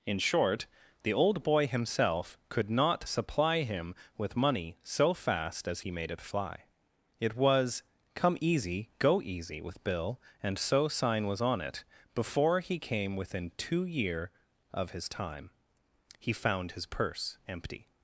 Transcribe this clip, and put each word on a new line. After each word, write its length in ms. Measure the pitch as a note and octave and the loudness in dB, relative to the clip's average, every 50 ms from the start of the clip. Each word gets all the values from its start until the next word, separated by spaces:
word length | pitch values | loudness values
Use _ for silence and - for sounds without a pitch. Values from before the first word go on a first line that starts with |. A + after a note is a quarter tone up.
| _ | _
In 140 | G#2 G2+ F#2+ | -2 -2 0
short, 480 | - - - E3+ B2+ F#2+ G2+ A2+ - - _ - - - _ _ - | 0 2 4 4 6 4 4 0 -4 -12 _ -20 -20 -20 _ _ -2
the 100 | G#2+ G2+ | 0 4
old 300 | A2+ D#3+ G3+ G#3+ D#3+ - | 4 4 4 4 2 2
boy 240 | D#3 D3+ D3+ D3 | 4 4 4 4
himself 720 | B2 C3 A#2+ A#2 - - - B2 F#2+ E2 E2+ F2 - - _ _ _ | 2 0 0 0 0 2 2 4 4 4 0 -2 -6 -14 _ _ _
could 200 | - - G#2 G#2 | -2 -2 0 2
not 380 | A2+ B2 C#3+ E3 E3+ - - | 2 2 2 2 2 -2 -4
supply 560 | - - - G#2+ - - - D3+ D#3+ E3 E3 | -4 -4 -4 -4 0 0 2 2 2 2 0
him 320 | D3 A2 G#2 F2+ E2+ E2+ F2+ - - - _ | 0 -2 -4 -4 -4 -6 -10 -12 -16 -16 _
with 200 | - G#2+ G2 - | -6 -4 -2 0
money 400 | B2 C3 C#3+ C3+ G2 E2 E2 - _ | 2 2 2 2 0 -4 -6 -10 _
so 320 | _ - - - C#3+ E3 F3+ | _ -6 2 2 4 2 2
fast 520 | - - - G2+ E2 D#2+ E2+ - - - F#2 | 0 -2 -2 0 0 -2 -4 -6 -4 -4 -4
as 120 | F2 - | -6 -4
he 120 | - G2 | -6 -6
made 200 | F2 E2+ E2 D#2+ | -4 -4 -4 -6
it 100 | E2+ - | -6 -8
fly; 440 | - - - G2+ G2 E2 - - - _ _ _ _ _ _ _ _ _ _ _ | -8 -4 -4 -4 -4 -4 -8 -14 -16 _ _ _ _ _ _ _ _ _ _ _
it 160 | A2+ A2 G#2+ | -2 -2 2
was 460 | B2 C3+ C3+ C3+ C3+ B2+ B2 - - _ _ _ _ _ _ _ | 4 4 6 6 6 4 0 -2 -6 _ _ _ _ _ _ _
"come 220 | - - F3+ F3 - | 2 2 2 2 2
easy, 500 | - E3 E3+ D3 F#2 F2 F2 G2 A2 _ _ _ | 2 2 2 2 0 -2 -4 -4 -6 _ _ _
go 220 | - C#3 F3 G3+ | 4 4 4 4
easy," 400 | - G2+ F2+ F2 E2 E2+ D#2 D#2 | 0 -4 -8 -8 -8 -10 -10 -8
with 220 | E2+ E2+ E2 - _ | -8 -10 -10 -6 _
Bill, 360 | G#2 F2+ E2+ E2 G2 B2 - _ - - _ | -2 -2 0 -2 -4 -6 -8 _ -20 -14 _
and 160 | - G2+ G2 - | -2 -2 -2 -2
so 300 | - - C#3 C3+ D3+ D3+ | 0 2 4 4 4 2
sign 380 | - - C3+ A#2+ A2+ G#2+ G#2+ | 0 0 0 2 2 2 2
was 140 | G2+ G2+ G2 | 0 0 2
on 200 | A#2 B2+ B2 F#2+ | 2 0 2 0
it, 240 | D#2 C2 - - - _ - - - _ _ | -2 -6 -8 -10 -14 _ -20 -20 -20 _ _
before 460 | B2 A#2 - - D3 C#3+ D#3+ F3 F#3 | -4 -2 0 2 4 4 4 4 2
he 180 | E3+ - F#3 D#3 | 0 -2 -4 -4
came 380 | - - A#2+ G#2+ G2 G2 G2 | -2 -2 -2 -2 0 -2 -2
within 360 | F#2+ F#2 - - F#2 F2 E2+ _ | -4 -4 -4 -4 -6 -6 -6 _
two 280 | - - - E3 F3 F#3 | -8 -4 -2 0 0 0
year 460 | F3+ E3 D3 G#2+ F2+ E2+ E2 E2+ - _ _ _ _ _ _ _ _ | -2 -2 -2 -2 -2 -2 -4 -6 -8 _ _ _ _ _ _ _ _
of 180 | - F#2+ F#2 F2 | -6 -6 -4 -4
his 180 | - F2+ - - | -6 -8 -8 -8
time 420 | - - G2+ E2 D2+ C#2+ - - _ _ _ _ _ _ _ _ _ _ _ _ - _ | -6 -6 -6 -6 -8 -10 -14 -16 _ _ _ _ _ _ _ _ _ _ _ _ -20 _
he 140 | - A2+ | -4 -4
found 400 | A2 - - A#2 G2 F#2+ F2+ E2+ | -4 0 2 2 2 2 -2 -4
his 140 | - F2+ E2+ | -6 -8 -10
purse 500 | - - - - E2+ - - - - - _ _ | -8 -2 -2 -2 -2 -2 -6 -10 -10 -10 _ _
empty. 400 | - F#2 E2+ - - - - - _ _ _ | -10 -10 -10 -8 -10 -12 -12 -12 _ _ _